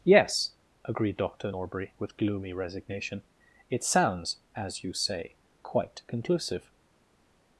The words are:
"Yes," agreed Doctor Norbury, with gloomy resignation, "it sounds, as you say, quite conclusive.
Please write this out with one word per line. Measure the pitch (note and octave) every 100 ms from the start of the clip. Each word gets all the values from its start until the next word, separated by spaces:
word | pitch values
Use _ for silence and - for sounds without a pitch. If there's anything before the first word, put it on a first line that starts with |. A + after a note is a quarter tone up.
"Yes," | E3+ G3 A2 - - _ _ _ -
agreed | A2 G#2+ F#2+
Doctor | F#2+ - G#2
Norbury, | F#2+ F2+ F#2+ F#2+ _
with | G#2 -
gloomy | G#2 G2+ F#2+
resignation, | F2+ F2+ F#2 - G2+ - G2+ _ _ _ _ _
"it | B2
sounds, | - F#3 D3 F2+ E2+ - _
as | - F#2+ -
you | F#2+
say, | - - F#2 - _ _ _
quite | - A#2 - - -
conclusive. | A#2+ A#2 F3 - F2+ - _ _ _ _ _ _ _ _